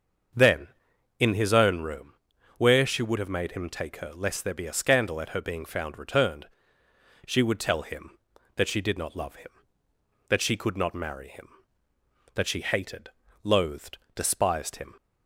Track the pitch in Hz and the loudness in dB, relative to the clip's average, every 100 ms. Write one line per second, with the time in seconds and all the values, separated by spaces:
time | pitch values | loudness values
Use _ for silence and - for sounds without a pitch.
0 | _ _ _ 113 127 78 - _ _ _ | _ _ _ 6 6 6 -4 _ _ _
1 | _ _ 120 101 104 113 107 87 80 69 | _ _ 2 2 4 6 6 4 -6 -8
2 | - _ _ _ _ _ 120 127 135 - | -14 _ _ _ _ _ 6 6 4 -2
3 | 113 113 101 90 87 98 87 - 87 - | -2 -2 -2 -4 -4 -6 -8 -8 -8 -8
4 | 78 78 98 - - 85 82 - - 131 | -14 -4 -4 -2 -6 -6 -6 -4 2 2
5 | 107 80 80 95 87 85 78 92 78 76 | 2 -6 -6 -6 -6 -8 -8 -6 -8 -10
6 | 71 135 113 73 - _ _ _ _ _ | -2 0 0 -2 -18 _ _ _ _ _
7 | _ _ - - 117 110 - 82 - 76 | _ _ -2 2 2 0 0 -2 -2 -12
8 | - _ _ _ _ - 98 110 98 95 | -12 _ _ _ _ -2 0 0 -2 -2
9 | 80 - 73 - - _ _ _ _ _ | -6 -6 -10 -10 -20 _ _ _ _ _
10 | _ _ _ 104 - 113 113 95 87 87 | _ _ _ 0 2 0 -2 0 -2 -2
11 | 80 67 69 - - - _ _ _ _ | -6 -8 -14 -18 -20 -20 _ _ _ _
12 | _ _ _ - 95 90 - 104 92 - | _ _ _ -4 -2 -2 -2 -2 -4 -14
13 | - _ _ _ 101 104 82 71 - - | -18 _ _ _ 2 4 4 -6 -16 -20
14 | _ - - - 95 80 - - - - | _ -6 -4 0 0 0 -6 -12 -16 -16
15 | _ _ | _ _